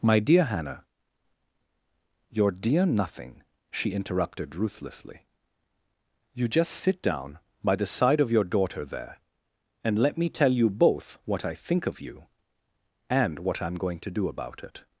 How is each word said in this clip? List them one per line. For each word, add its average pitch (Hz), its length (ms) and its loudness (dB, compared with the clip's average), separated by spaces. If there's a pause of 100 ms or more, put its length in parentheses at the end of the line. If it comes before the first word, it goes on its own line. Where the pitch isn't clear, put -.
"My 110 160 6
dear 151 260 4
Hannah!" 82 400 -4 (1500)
"Your 104 180 4
dear 117 380 2
nothing!" 92 560 -2 (260)
she - 240 -4
interrupted 90 600 -4
ruthlessly. - 720 -8 (1040)
"You 123 140 -2
just 156 240 2
sit - 320 0
down 71 340 -4 (260)
by 98 120 2
the 95 100 -2
side 139 340 2
of 127 120 0
your 110 120 4
daughter 92 400 0
there 65 360 -10 (640)
and 107 160 2
let 139 180 2
me 170 100 0
tell 139 240 2
you 117 200 4
both 104 540 2
what 98 200 -2
I 82 80 -4
think 170 320 -4
of - 160 -4
you 62 240 -12 (840)
and 117 280 0
what 92 220 -2
I'm 90 140 -2
going 87 240 -4
to - 120 -8
do 95 160 -2
about 65 360 -8
it." - 220 -18 (160)